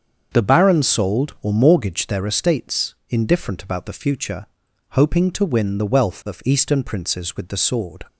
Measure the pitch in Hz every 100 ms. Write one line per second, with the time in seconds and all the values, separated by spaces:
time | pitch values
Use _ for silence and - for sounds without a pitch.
0 | _ _ _ 123 101 139 196 165 135 -
1 | 95 107 147 - 107 104 135 170 104 -
2 | - 98 101 - 175 143 - - - _
3 | _ 117 110 170 - 92 - 90 - -
4 | 139 135 - 90 107 _ _ _ _ -
5 | 151 175 180 - 190 120 101 98 104 131
6 | 104 - 104 92 - 139 - 139 127 101
7 | 85 - 85 - 92 98 - 123 90 82
8 | -